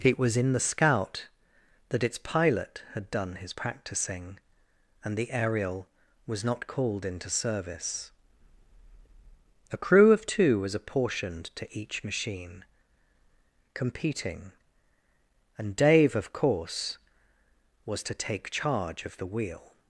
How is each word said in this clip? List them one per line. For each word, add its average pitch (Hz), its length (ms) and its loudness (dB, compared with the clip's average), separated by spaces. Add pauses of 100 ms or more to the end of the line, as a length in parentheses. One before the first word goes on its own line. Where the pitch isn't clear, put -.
It 127 140 6
was 120 180 0
in 127 180 2
the 123 60 0
Scout - 680 2 (600)
that 117 140 -2
its 120 140 -4
pilot 151 640 0 (120)
had 101 180 -10
done 92 240 -4
his 90 180 -14
practicing 95 880 -8 (680)
and 104 140 -4
the 120 140 -4
Ariel 107 560 -2 (400)
was 107 160 -4
not 120 240 -2
called 104 360 -2
into 90 260 -6
service. 90 800 -6 (1600)
A - 60 -6
crew 208 340 8
of - 160 4
two 131 340 4
was 98 160 -4
apportioned 98 680 -4 (100)
to - 160 -10
each - 320 -10
machine 92 600 -8 (1080)
competing 95 800 -4 (1040)
and 104 200 -6
Dave 151 360 8
of - 200 -4
course - 640 -2 (880)
was 104 180 -6
to 110 100 -6
take - 360 -6
charge 98 560 -2
of - 100 -10
the 95 100 -8
wheel. 95 500 -6 (140)